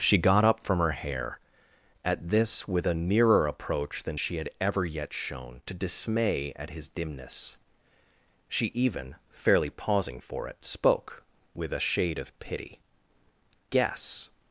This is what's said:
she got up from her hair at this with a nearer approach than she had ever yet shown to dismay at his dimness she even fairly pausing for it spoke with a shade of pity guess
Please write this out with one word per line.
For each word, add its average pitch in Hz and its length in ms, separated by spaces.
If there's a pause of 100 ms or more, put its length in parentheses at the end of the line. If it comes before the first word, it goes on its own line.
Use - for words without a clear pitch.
she - 160
got 95 260
up 110 220
from 92 140
her 85 120
hair 65 480 (640)
at 87 280
this 110 360
with 90 200
a 87 80
nearer 98 500
approach 73 560
than 76 160
she 85 220
had 78 120 (120)
ever 95 240
yet 76 280
shown 62 540
to 95 80
dismay 92 800
at 71 160
his 78 160
dimness 76 720 (920)
she - 200
even 76 600
fairly 87 440
pausing 92 500
for 60 280
it - 140
spoke - 640 (300)
with 80 180
a 73 60
shade 85 400
of - 200
pity - 400 (920)
guess - 580 (220)